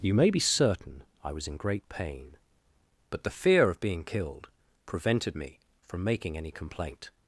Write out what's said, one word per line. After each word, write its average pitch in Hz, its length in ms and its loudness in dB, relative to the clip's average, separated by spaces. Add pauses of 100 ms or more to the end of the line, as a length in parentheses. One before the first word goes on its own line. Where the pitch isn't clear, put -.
You 95 120 4
may 160 160 6
be 190 80 2
certain 82 640 0 (200)
I 73 80 -6
was 76 160 -8
in 73 100 -8
great 101 300 -4
pain, 67 480 -8 (760)
but - 120 -6
the - 60 -2
fear 180 400 6
of 87 100 -2
being 87 240 -2
killed 87 440 -6 (400)
prevented 101 500 0
me 76 240 -10 (280)
from 90 180 -4
making 101 320 -2
any 80 160 -8
complaint. - 580 -10 (160)